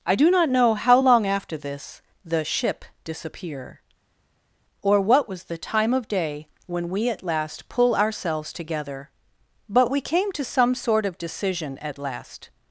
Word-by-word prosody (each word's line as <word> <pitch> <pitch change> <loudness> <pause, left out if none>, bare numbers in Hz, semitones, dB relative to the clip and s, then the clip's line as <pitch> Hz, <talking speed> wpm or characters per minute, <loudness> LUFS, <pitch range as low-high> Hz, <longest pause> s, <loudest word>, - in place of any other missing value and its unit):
I 185 - +3
do 305 - +5
not 350 -4 +4
know 250 -3 +4
how 245 +3 +6
long 245 -5 +6
after 195 -5 -2
this 140 -1 -10 0.2
the 165 -2 -1
Ship 160 - -2 0.2
disappear, 160 -3 -9 1.0
or 200 0 +4
what 235 +4 +4
was 185 -3 -9
the 170 - -7
time 220 +7 0
of 260 -4 -1
day 155 -6 -3 0.2
when 175 -1 -4
we 210 +6 0
at 225 - -5
last 155 -3 -4
pull 245 -1 +3
ourselves 175 -7 -1
together. 150 -4 -7 0.6
But 245 +3 +4
we 280 +2 0
came 365 +8 0
to 285 -5 -4
some 250 -1 +2
sort 220 -4 +1
of 190 -4 -3
decision 170 -4 -4
at 150 -2 -7
last. 140 -3 -9
195 Hz, 165 wpm, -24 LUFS, 160-245 Hz, 1.0 s, how